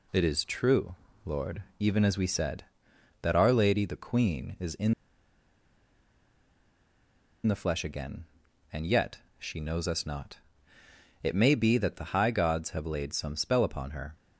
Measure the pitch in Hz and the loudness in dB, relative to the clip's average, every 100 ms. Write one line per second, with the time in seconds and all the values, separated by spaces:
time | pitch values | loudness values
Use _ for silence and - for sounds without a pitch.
0 | _ 95 82 71 - - 123 127 - - | _ 2 2 0 -4 0 4 4 2 -14
1 | - _ 90 73 67 98 - _ 104 101 | -20 _ -4 -4 -2 -6 -14 _ 0 4
2 | 104 98 92 - 76 - - _ _ _ | 2 2 -2 0 -2 -4 -14 _ _ _
3 | _ _ 85 85 123 123 101 101 101 76 | _ _ 2 4 6 6 4 2 0 -6
4 | - 120 113 69 87 92 87 - 107 113 | -2 0 2 0 -8 -8 -8 -2 0 0
5 | _ _ _ _ _ _ _ _ _ _ | _ _ _ _ _ _ _ _ _ _
6 | _ _ _ _ _ _ _ _ _ _ | _ _ _ _ _ _ _ _ _ _
7 | _ _ _ _ 110 98 92 82 80 73 | _ _ _ _ 0 0 0 0 -4 -6
8 | 67 - - _ _ _ _ 80 82 113 | -8 -10 -14 _ _ _ _ -6 0 2
9 | - - _ _ - 82 78 82 85 82 | 0 -8 _ _ -12 -8 -4 -2 -2 -4
10 | - 73 67 - _ _ _ - - - | -6 -8 -10 -20 _ _ _ -20 -20 -20
11 | _ _ 73 95 123 139 110 117 95 - | _ _ -2 2 4 4 4 2 0 -4
12 | 82 95 113 107 85 80 80 82 78 76 | -4 0 2 2 0 0 -4 -6 -4 -4
13 | 71 - 76 76 - 127 98 - 67 71 | -4 -6 -6 -8 -2 0 0 -2 -8 -8
14 | 71 - _ | -10 -14 _